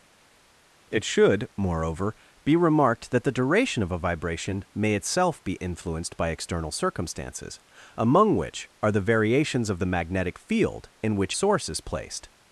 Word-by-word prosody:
It - - 0
should, - - +4
moreover, 85 +2 -2 0.3
be 150 +4 +5
remarked 155 -9 +4
that 125 - +1
the 140 - +1
duration 135 - +2
of 95 -1 -4
a 90 - -3
vibration 85 +3 -4
may 105 +1 +1
itself 175 - +1
be 95 -4 -4
influenced 85 -2 -7
by 85 -1 -1
external 80 -1 -5
circumstances, - - -5 0.4
among - - +6
which - - -6
are 105 - +3
the 105 0 +1
variations 115 +4 +2
of 100 -5 -2
the - - -1
magnetic 90 0 -2
field 220 -2 -1
in 110 -2 0
which 95 -1 -1
source 205 +2 +2
is - - -3
placed. - - -8
100 Hz, 155 wpm, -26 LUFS, 85-125 Hz, 0.4 s, among